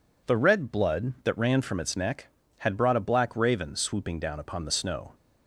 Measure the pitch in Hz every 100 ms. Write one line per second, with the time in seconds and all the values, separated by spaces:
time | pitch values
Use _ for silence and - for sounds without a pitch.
0 | _ _ - 117 156 214 131 104 92 80
1 | 123 - - 95 117 131 - 90 78 95
2 | 92 - - _ _ _ 110 101 123 120
3 | 98 123 120 113 117 117 76 67 - 107
4 | 90 82 78 76 73 90 76 - 98 71
5 | - - _ _